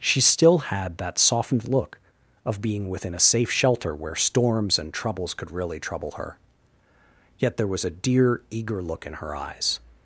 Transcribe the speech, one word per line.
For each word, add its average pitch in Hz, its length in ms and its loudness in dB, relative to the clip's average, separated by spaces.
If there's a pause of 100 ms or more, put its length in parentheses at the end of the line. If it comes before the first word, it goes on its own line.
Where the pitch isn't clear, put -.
She - 160 2
still 165 380 6
had 95 400 -4
that 90 220 -4
softened 117 480 2
look 127 320 0 (440)
of 107 160 -4
being 101 300 -4
within 92 240 -6
a 85 60 -8
safe 117 320 4
shelter 117 440 2
where 78 200 -8
storms 113 640 2
and 78 120 -8
troubles 90 440 -4
could - 160 -10
really 85 280 -6
trouble 78 380 -6
her; - 220 -10 (1000)
yet 123 200 0
there 110 100 0
was 95 180 -2
a 90 60 0
dear, 123 580 2
eager 113 320 -4
look 82 240 -6
in 71 80 -8
her 76 220 -8
eyes. - 440 -4 (260)